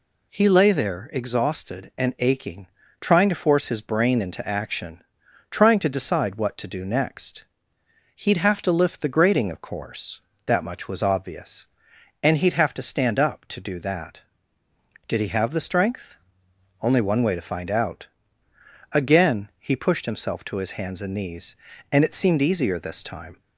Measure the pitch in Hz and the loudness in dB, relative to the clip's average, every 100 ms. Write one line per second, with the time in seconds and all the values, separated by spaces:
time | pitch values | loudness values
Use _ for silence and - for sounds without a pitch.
0 | _ _ _ - 202 185 202 175 104 90 | _ _ _ 2 6 8 6 4 0 -4
1 | 110 123 117 120 131 151 - 95 98 - | -6 -6 -2 0 0 -2 -8 -12 -14 -2
2 | 127 - 123 131 101 87 92 _ _ _ | -2 0 0 0 -4 -12 -18 _ _ _
3 | - 175 202 180 156 143 - 110 - 110 | 2 4 4 2 2 2 2 -6 -2 0
4 | 123 123 92 - 95 101 107 - 85 80 | 2 2 -2 -6 -4 -4 -4 -8 -8 -14
5 | _ _ _ _ _ - 214 220 156 131 | _ _ _ _ _ 4 4 6 0 0
6 | - 165 107 107 104 - 90 95 95 120 | 0 2 -2 -2 -4 -4 -10 -8 -2 -2
7 | 127 - - - _ _ _ _ _ _ | -2 -6 -10 -12 _ _ _ _ _ _
8 | _ _ - 175 196 208 - 170 180 - | _ _ 0 2 2 2 0 2 2 0
9 | 143 151 185 180 101 78 - 82 71 - | -2 2 4 4 -2 -6 -10 -10 -10 -10
10 | - - _ _ - 120 87 87 - 95 | -10 -10 _ _ 0 0 0 -10 -8 -2
11 | 101 95 90 78 - - - _ _ _ | 0 0 -2 -14 -12 -12 -14 _ _ _
12 | _ _ 151 156 180 165 151 - - - | _ _ 0 2 2 2 -2 0 -4 0
13 | 127 110 147 - _ - 98 90 95 92 | 0 2 0 -2 _ -10 -8 -6 -6 -6
14 | 80 - _ _ _ _ _ _ _ - | -10 -18 _ _ _ _ _ _ _ -20
15 | - 110 104 110 113 160 - 180 208 247 | -4 -2 0 0 0 -2 0 2 0 -2
16 | - - _ _ _ _ _ _ 117 131 | -16 -20 _ _ _ _ _ _ 0 2
17 | 98 110 117 87 - 90 90 107 104 - | 2 2 0 -2 -6 -8 -2 -2 -2 -6
18 | - _ _ _ _ _ - - - 151 | -20 _ _ _ _ _ -20 -20 -2 -2
19 | 131 160 180 110 101 _ - 131 - 170 | 4 6 6 0 -6 _ -4 0 0 0
20 | - 107 - 90 - 101 95 - 92 92 | -2 -4 -4 -6 -6 -6 -6 -6 -8 -6
21 | 98 98 95 85 - - - - _ 143 | -6 -4 -6 -8 -12 -14 -20 -20 _ 2
22 | 156 - 190 156 143 180 117 87 82 - | 2 2 2 4 2 2 0 -2 -4 -6
23 | - 82 82 - _ | -8 -12 -14 -18 _